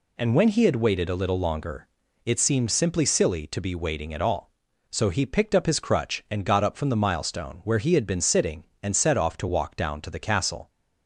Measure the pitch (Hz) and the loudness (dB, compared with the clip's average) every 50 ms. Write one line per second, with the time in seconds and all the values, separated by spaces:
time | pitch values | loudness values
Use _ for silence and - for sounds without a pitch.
0 | _ _ _ - 123 117 113 151 214 226 202 233 233 190 131 113 113 110 98 90 | _ _ _ -2 0 2 4 6 4 4 4 4 4 4 4 4 2 2 2 2
1 | 87 85 90 90 98 90 92 92 90 82 78 78 80 82 73 - - _ _ _ | 0 -2 -2 -2 0 0 0 0 0 -2 -2 -2 -6 -8 -10 -10 -14 _ _ _
2 | _ _ _ _ _ 113 120 - - - 143 131 120 107 - - 170 175 165 170 | _ _ _ _ _ -2 0 0 2 2 2 2 0 0 0 0 0 0 0 0
3 | 147 - - - 214 127 92 80 76 - - 98 82 92 90 85 82 80 78 76 | 0 2 2 2 2 2 2 -2 -6 -6 -8 -6 -4 -4 -4 -2 -4 -4 -4 -4
4 | 76 80 78 78 85 - 101 - - _ _ _ _ _ _ _ _ _ - - | -6 -8 -4 -2 -2 -2 -2 -4 -8 _ _ _ _ _ _ _ _ _ -2 0
5 | 117 98 82 135 139 - - 202 214 - - 180 - - - - - - 110 82 | 0 0 2 0 -2 0 0 -2 0 4 2 2 2 2 -2 -2 0 0 0 0
6 | 71 - - - _ _ 107 104 92 - 101 101 101 98 - - 147 143 120 107 | 0 -4 -8 -10 _ _ -6 -4 0 2 2 2 2 0 -2 -2 -2 0 0 2
7 | 104 98 87 76 - - - 95 80 69 69 87 - 104 113 110 95 156 180 151 | 2 2 0 -2 -4 -6 -6 -8 -10 -10 -12 -10 -4 -2 -2 0 2 2 2 2
8 | 113 92 98 90 - - - 196 147 85 78 80 - _ _ _ - 101 98 - | 2 0 -2 0 0 2 2 2 2 0 -6 -8 -16 _ _ _ -6 -2 -2 2
9 | - 160 143 107 82 82 - - - 90 87 82 73 - _ - 87 78 73 76 | 2 2 2 2 0 0 -2 -4 -4 0 0 0 0 -2 _ -4 -4 -4 -4 -6
10 | - 78 - - - - 107 95 - - - - - _ _ _ _ _ _ _ | -10 -10 -10 -8 -2 0 0 0 0 -2 -6 -8 -14 _ _ _ _ _ _ _
11 | _ | _